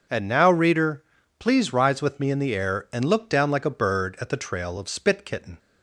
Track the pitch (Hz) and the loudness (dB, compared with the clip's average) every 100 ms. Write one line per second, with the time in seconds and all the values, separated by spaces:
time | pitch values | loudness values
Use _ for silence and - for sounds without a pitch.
0 | _ 120 98 131 180 170 165 160 156 139 | _ -6 -2 4 4 6 2 2 0 -4
1 | _ _ _ _ 220 262 208 127 135 139 | _ _ _ _ 0 2 2 2 2 2
2 | 143 - 139 139 139 98 95 98 - 120 | -4 -2 -2 0 -2 -2 -2 -2 -4 -4
3 | 135 220 - 143 143 143 147 - 101 95 | 0 0 0 0 2 0 -4 -2 0 0
4 | 92 92 - 135 - 92 87 90 95 - | -2 -6 -8 -8 -6 -6 -6 -8 -10 -2
5 | - 196 - 107 - 85 _ _ | -2 -2 -6 -10 -10 -20 _ _